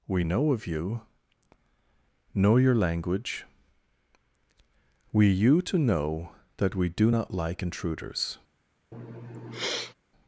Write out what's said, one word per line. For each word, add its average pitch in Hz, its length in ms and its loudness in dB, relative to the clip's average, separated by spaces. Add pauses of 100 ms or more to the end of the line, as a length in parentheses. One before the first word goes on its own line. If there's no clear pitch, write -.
We 92 160 0
know 113 320 0
of 110 120 -4
you, 87 400 -4 (1300)
know 104 220 6
your 127 200 4
language. 90 720 -2 (1700)
We 107 180 6
you 113 340 4
to 180 140 -2
know 82 560 0 (240)
that 98 160 0
we 92 140 0
do 107 240 2
not 117 240 -2
like 82 300 -4
intruders. - 760 -6 (1900)